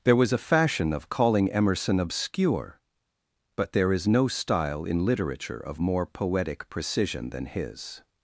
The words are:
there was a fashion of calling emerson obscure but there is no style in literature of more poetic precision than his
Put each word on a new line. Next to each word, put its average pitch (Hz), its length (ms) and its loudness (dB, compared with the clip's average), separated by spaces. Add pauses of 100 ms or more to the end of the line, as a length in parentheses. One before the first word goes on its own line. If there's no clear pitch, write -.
there 120 120 8
was 120 180 4
a 120 60 0
fashion 147 540 2
of 73 160 -6
calling 110 420 2
emerson 101 480 0
obscure 90 800 -4 (760)
but 98 160 -4
there 95 180 4
is 92 160 2
no 123 220 4
style 78 560 -2
in 87 200 0
literature 78 540 -2
of 78 220 -8
more 90 260 0
poetic 92 640 -4
precision 76 640 -4
than 65 140 -8
his - 560 -10 (220)